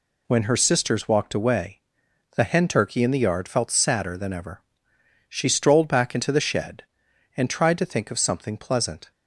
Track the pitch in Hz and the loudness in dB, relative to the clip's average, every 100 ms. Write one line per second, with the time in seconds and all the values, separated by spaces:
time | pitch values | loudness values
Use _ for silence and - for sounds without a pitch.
0 | _ _ _ 120 107 120 - 170 - 110 | _ _ _ 0 2 0 2 0 0 -4
1 | - 107 - 104 113 113 90 - _ _ | 2 0 0 -2 0 0 -4 -14 _ _
2 | _ _ _ - 120 165 175 131 101 127 | _ _ _ -2 0 2 2 2 0 0
3 | 120 135 107 87 92 127 117 - - 117 | 0 2 0 0 -2 -2 0 -2 0 -2
4 | 87 90 98 90 90 87 _ _ _ _ | -4 -6 -6 -8 -10 -16 _ _ _ _
5 | _ _ _ - 127 - 147 151 156 131 | _ _ _ -4 -2 2 6 4 4 0
6 | 123 123 135 143 - - 82 - _ _ | 0 -2 0 0 0 -4 -6 -16 _ _
7 | _ _ _ - 127 - 165 170 175 120 | _ _ _ -4 -4 0 0 2 -2 -4
8 | 107 113 - 87 - 107 - 127 - 78 | -4 -4 -2 -4 -6 -10 -4 -2 -2 -8
9 | - _ | -18 _